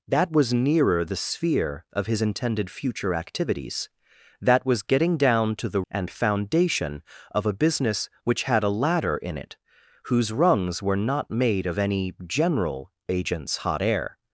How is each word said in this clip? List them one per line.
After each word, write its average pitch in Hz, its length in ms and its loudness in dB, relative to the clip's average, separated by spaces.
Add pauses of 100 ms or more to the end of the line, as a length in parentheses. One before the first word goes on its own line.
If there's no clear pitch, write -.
That 160 240 2
was 139 220 4
nearer 120 520 4
the 92 100 -4
sphere 92 760 -2
of 98 140 -2
his 110 140 0
intended 107 480 -2
future 101 440 -4
activities; 85 760 -4 (520)
that 123 240 4
was 123 180 2
getting 170 340 2
down 113 400 4
to 110 120 -4
the 98 220 0
and 95 200 -2
foundation 104 920 0 (280)
of 101 160 0
a 104 60 2
business 127 560 0 (160)
which - 180 0
had 117 200 0
a 104 60 2
ladder 110 480 0
in 82 200 -6
it - 200 -12 (480)
whose 117 280 0
rungs 110 500 2
were 98 140 0
not 123 340 -2
made 110 360 0
of 87 120 -2
any 98 340 0 (140)
general 95 640 0 (180)
agent's 90 500 -2
hot 80 220 -2
air. 92 380 -2 (140)